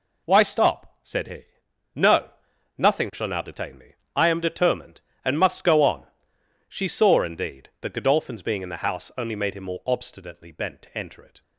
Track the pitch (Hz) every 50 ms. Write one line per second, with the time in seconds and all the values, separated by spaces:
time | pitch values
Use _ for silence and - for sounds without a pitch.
0 | _ _ _ _ _ - 185 208 208 - - - 220 160 - - - - _ _
1 | _ - - 98 85 - 90 76 - _ _ _ _ _ _ _ _ _ _ 123
2 | 175 208 202 - - - _ _ _ _ _ _ _ _ _ - 151 202 208 -
3 | 139 104 - - 110 98 90 87 82 85 80 - 95 73 67 65 65 - _ _
4 | _ _ _ 139 156 170 165 165 165 165 - - 180 175 113 85 69 - - -
5 | _ _ _ _ _ 127 139 156 185 175 - - - 170 160 151 147 123 82 65
6 | - _ _ _ _ _ _ _ _ _ _ _ _ _ - - 196 185 - -
7 | 220 202 170 117 92 85 85 82 90 82 69 67 - - _ _ - 110 - 117
8 | 107 135 143 156 - - 123 101 - 117 107 98 92 90 87 85 - 101 95 87
9 | - - _ - 120 113 110 104 104 101 95 98 95 92 92 90 _ - 127 123
10 | - - - - 82 87 87 _ 85 85 80 - 107 92 - _ - - _ 110
11 | 98 85 - - - - _ - _ _ _